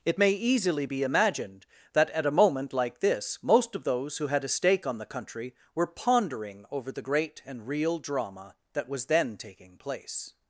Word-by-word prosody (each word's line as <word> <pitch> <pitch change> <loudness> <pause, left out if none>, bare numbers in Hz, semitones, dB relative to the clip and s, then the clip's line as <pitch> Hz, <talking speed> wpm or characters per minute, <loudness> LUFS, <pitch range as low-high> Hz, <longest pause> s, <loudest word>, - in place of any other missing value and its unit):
It 170 +4 0
may 200 -1 +6
easily 195 - +1
be 135 0 -2
imagined 130 - +1 0.3
that, 155 +1 +5
at 160 -1 -2
a 145 - +3
moment 140 -6 +4
like 125 -2 -2
this, - - 0
most 235 -3 +4
of - - -6
those 135 +4 -2
who 150 -2 -2
had 145 0 0
a - - -4
stake 185 +8 +3
on 115 -3 -3
the 110 - -8
country 120 +1 -9 0.2
were 170 +1 +1
pondering 140 - 0
over 135 -2 -5
the - - -8
great 150 +3 -1
and 125 -4 -12
real 155 +4 0
drama 100 - -6 0.2
that - - -4
was 135 -3 -4
then 155 -9 +2
taking 90 -4 -15
place. - - -7
140 Hz, 195 wpm, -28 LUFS, 125-170 Hz, 0.3 s, may